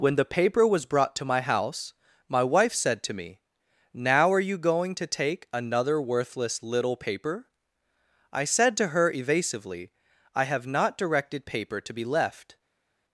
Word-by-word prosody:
When 140 0 +3
the 140 -1 +3
paper 200 +6 +4
was 190 - +2
brought 135 0 +2
to 145 - -4
my 130 -1 +1
house, 130 - -2 0.3
my 125 -1 +2
wife 190 - +4
said - - 0
to - - -3
me,' 95 -1 -12 0.5
Now 135 +9 +5
are 195 - +4
you 195 +1 -1
going 170 +2 0
to 175 - -4
take 155 +2 -3
another 120 +5 0
worthless 120 -2 -3
little 120 +2 -1
paper?' 155 - -6 0.8
I - - -1
said 235 0 +4
to 220 - +3
her 170 0 +3
evasively,' 125 - -3 0.4
I 135 - +1
have 135 -3 -3
not 155 +12 0
directed 145 -6 -2
paper 105 -3 -5
to 125 - -12
be 115 0 -6
left.' 120 - -2
140 Hz, 165 wpm, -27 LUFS, 125-175 Hz, 0.8 s, Now